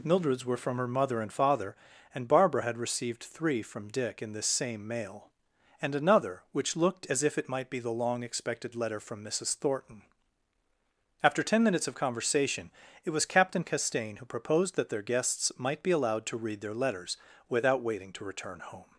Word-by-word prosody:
Mildred's 155 -7 +2
were 125 0 0
from 125 +1 -3
her 125 0 -1
mother 125 -2 +1
and 110 -3 -6
father 140 +6 +2 0.4
and 125 - -7
Barbara 150 - +6
had 120 0 -2
received 120 0 -2
three 160 -8 -1
from 105 +1 -11
Dick 115 +2 -4
in 110 -2 -8
this 105 0 -1
same 110 -4 +1
mail, 110 -3 -8 0.5
and 145 -2 -2
another 155 - +4
which 140 +3 0
looked 180 +3 +1
as 140 +1 +2
if 150 0 +2
it - - -2
might 130 -1 -4
be 130 - -4
the 120 -1 -4
long 120 +1 -1
expected 120 0 -5
letter 110 -2 -3
from 105 -1 -12
Missus 105 +1 -1
Thornton. 130 -7 -3 1.2
After - - +5
ten 220 +2 +4
minutes 175 -10 +3
of 140 - -6
conversation, 135 +3 +1 0.3
it 175 - -2
was 155 -2 +3
Captain 185 -1 +5
Castaigne 120 -9 -2
who 130 - -16
proposed 155 - 0
that - - 0
their 105 - -3
guests 125 +3 +2
might 135 +4 -3
be 185 - +3
allowed 110 -9 +1
to 120 - -3
read 110 -2 -6
their 105 -1 -6
letters 115 -8 -2 0.3
without 130 +1 +3
waiting 95 -4 -4
to 105 - -10
return 95 - -9
home. - - -15
125 Hz, 190 wpm, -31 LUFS, 115-145 Hz, 1.2 s, Barbara